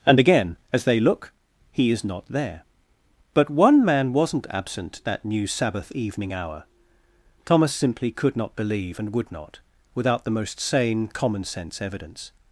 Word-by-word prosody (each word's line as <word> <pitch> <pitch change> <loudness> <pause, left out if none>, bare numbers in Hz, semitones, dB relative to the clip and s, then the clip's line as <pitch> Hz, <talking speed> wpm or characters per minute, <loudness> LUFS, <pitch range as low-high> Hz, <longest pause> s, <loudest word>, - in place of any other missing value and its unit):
And 135 -2 +8
again, 130 - +5
as 130 - +1
they 125 -3 +4
look, - - +1 0.4
He 120 - +2
is 115 -2 -1
not 95 -4 -7
there. 130 - -5 0.7
But 150 0 +4
one 215 - +7
man 135 -7 +2
wasn't 150 -2 +1
absent 95 -2 -7
that - - -5
new 105 -1 -2
Sabbath 100 +1 -3
evening 105 -6 -5
hour. 80 -4 -8 0.8
Thomas 160 -4 +5
simply 120 -4 -1
could 140 -3 -1
not 110 -3 -5
believe, 105 -4 -4
and 105 0 -6
would 120 -5 -3
not, 75 -3 -14 0.3
without 125 -1 0
the - - -4
most 110 -1 -4
sane, 115 -5 +1
common 105 -7 -3
sense 90 -2 -8
evidence. 100 -1 -10
110 Hz, 165 wpm, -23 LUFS, 100-135 Hz, 0.8 s, And